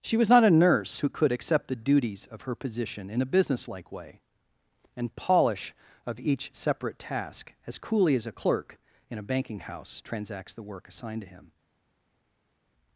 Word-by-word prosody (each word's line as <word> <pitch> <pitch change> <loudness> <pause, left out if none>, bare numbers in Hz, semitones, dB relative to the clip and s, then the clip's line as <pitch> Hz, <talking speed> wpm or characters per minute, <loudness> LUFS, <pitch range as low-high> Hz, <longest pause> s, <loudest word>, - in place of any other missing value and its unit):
She 225 - 0
was 230 -2 +3
not 245 -1 +10
a 220 - +8
nurse 175 +1 +5
who 145 - 0
could 150 -2 +1
accept 150 +5 0
the 130 - -3
duties 120 -4 +1
of 110 - -14
her 125 -2 -5
position 115 -6 -6
in 115 +4 -1
a - - 0
businesslike 130 - 0
way, - - -13 0.8
and 120 -1 -6
polish 185 -1 +2 0.3
of - - -6
each - - -1
separate - - -3
task - - -7
as - - -8
coolly 190 -10 +2
as 120 -3 -2
a 115 - -6
clerk - - -2 0.3
in 115 - -8
a 105 - -8
banking 115 -2 -3
house - - -9
transacts 105 -4 -8
the 115 +2 -13
work 100 -3 -13
assigned 110 +4 -8
to 100 - -14
him. 90 0 -21
120 Hz, 175 wpm, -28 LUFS, 105-150 Hz, 0.8 s, not